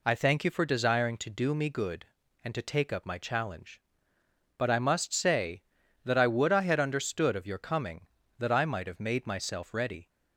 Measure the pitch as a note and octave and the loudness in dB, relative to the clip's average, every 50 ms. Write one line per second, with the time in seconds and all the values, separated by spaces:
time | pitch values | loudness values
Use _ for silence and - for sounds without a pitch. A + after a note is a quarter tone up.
0 | _ A#2 A#2 - - C#3 D3 D3 - F3 - - E3+ C#3+ C#3 A#2+ A2+ A#2 A#2 A#2+ | _ 2 2 4 4 2 2 2 0 -2 0 0 0 2 2 2 4 2 4 4
1 | A#2+ A#2 A#2 A2+ - A#2 G2+ - B2 C#3 D3+ D3+ D3+ D3+ C#3+ B2 G#2+ F#2 E2 - | 2 0 -2 -6 -8 -10 -4 -2 0 0 0 0 -2 -2 -2 -2 -2 -2 -4 -8
2 | - _ _ _ _ _ _ _ _ A#2 G#2 A#2+ - - - D3 D3 - A2 F#2 | -10 _ _ _ _ _ _ _ _ -8 -8 -8 -8 -2 -2 -2 0 0 -4 -6
3 | _ F#2 F2+ F2+ - - B2 A2+ A2+ G#2 E2+ E2+ F#2 - - _ _ _ _ _ | _ -8 -10 -8 -6 -4 -4 -4 -4 -4 -10 -14 -16 -20 -20 _ _ _ _ _
4 | _ _ _ _ _ _ _ _ _ _ _ - B2 A#2+ A#2 A#2 B2 C#3 D#3+ F3 | _ _ _ _ _ _ _ _ _ _ _ -2 2 2 4 4 4 2 2 2
5 | - - - - - F3+ E3 A#2+ F#2 E2 F2 G2+ _ _ _ _ _ _ _ _ | 0 -4 -4 0 2 2 2 2 0 -2 -6 -12 _ _ _ _ _ _ _ _
6 | _ B2 B2+ B2+ B2 A#2+ A2+ A#2 C#3 E3 G3 G3 F#3+ F3+ D#3+ D3 C#3+ C#3 C3 C#3 | _ 0 4 4 4 4 4 4 4 4 4 2 4 2 2 2 2 0 -2 -4
7 | - - - - D#3+ C3+ G2+ G2 F#2 G2+ G2 F#2 - - D#3+ D#3+ B2+ F2+ D#2+ E2 | -4 -4 -2 0 0 2 0 -2 -4 -6 -8 -8 -6 -4 -4 -2 -2 -4 -10 -12
8 | - _ _ _ _ _ _ - A2+ A#2 A#2+ B2+ D3+ D#3+ B2 F#2 F#2 F#2+ F2 - | -18 _ _ _ _ _ _ -6 -2 2 2 2 2 0 -2 -4 -4 -8 -8 -6
9 | G#2+ A2 A#2+ B2+ - - G2 F#2 - - G#2 F2 F2 - - A2 B2 B2 - E2+ | -4 -2 -2 -2 -2 -4 -6 -4 -4 -6 -6 -8 -8 -6 -4 -4 -4 -4 -6 -10
10 | F2 _ _ _ _ _ _ | -14 _ _ _ _ _ _